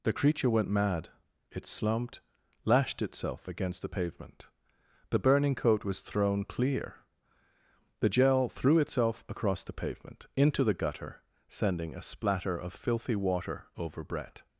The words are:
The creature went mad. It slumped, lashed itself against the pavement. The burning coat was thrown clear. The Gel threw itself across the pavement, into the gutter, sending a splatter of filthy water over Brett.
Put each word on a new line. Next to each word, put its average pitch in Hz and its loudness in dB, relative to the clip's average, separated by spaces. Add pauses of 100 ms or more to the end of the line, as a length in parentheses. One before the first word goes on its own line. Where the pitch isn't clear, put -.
The 113 0
creature - 2
went 110 2
mad. 101 0 (420)
It - -8
slumped, 117 -2 (420)
lashed 127 2
itself - -4
against 92 -4
the - -6
pavement. - -6 (600)
The 113 0
burning 139 4
coat 110 4
was 98 -2
thrown 101 0
clear. - -2 (1000)
The 110 4
Gel 131 4
threw 147 2
itself 120 0
across - -2
the - -10
pavement, - -8
into 143 4
the 107 4
gutter, - -6 (260)
sending 82 -2
a - -8
splatter 95 -2
of 87 -6
filthy 117 -2
water 90 -2
over 80 -6
Brett. 76 -8 (180)